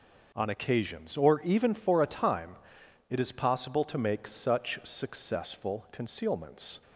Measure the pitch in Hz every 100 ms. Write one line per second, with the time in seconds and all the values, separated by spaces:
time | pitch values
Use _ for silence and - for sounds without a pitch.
0 | - - _ - 107 104 - 120 95 82
1 | 80 147 143 151 175 208 240 214 - 170
2 | 143 - 214 92 85 90 - - - _
3 | _ 127 123 - 127 127 - 143 147 147
4 | 110 104 - - - 120 - - - -
5 | 131 - - 110 78 - 98 104 - -
6 | 117 - 220 113 78 - - - -